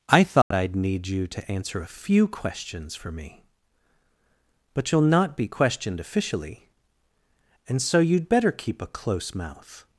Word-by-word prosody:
I 185 - +9
thought 175 - +3
I'd 95 0 0
need 95 -1 -2
you 95 -1 -3
to 100 +3 -9
answer 95 0 -5
a 85 - -11
few 205 - +3
questions 80 - -8
for - - -10
me. 80 -2 -14 1.3
But 135 - -2
you'll 160 -2 +5
not 165 +1 +4
be 115 - -2
questioned 125 - -1
officially, 85 - -5 1.0
and 130 +1 -1
so 130 +7 +4
you'd 165 0 +2
better 235 -3 +5
keep - - -7
a - - -7
close - - -5
mouth... - - -11
120 Hz, 155 wpm, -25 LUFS, -, 1.3 s, I